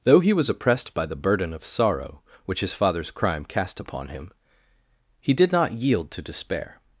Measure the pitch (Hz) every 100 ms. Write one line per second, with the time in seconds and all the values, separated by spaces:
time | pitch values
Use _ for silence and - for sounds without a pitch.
0 | 127 160 180 196 143 - 127 120 - -
1 | 80 73 90 101 85 80 - - 113 71
2 | 69 - _ - - 92 98 - 98 85
3 | 78 - 98 78 76 - 92 - - -
4 | 69 - 76 _ _ _ _ _ _ _
5 | _ _ - 135 180 175 165 113 131 104
6 | 78 - 76 76 - 82 - - _ _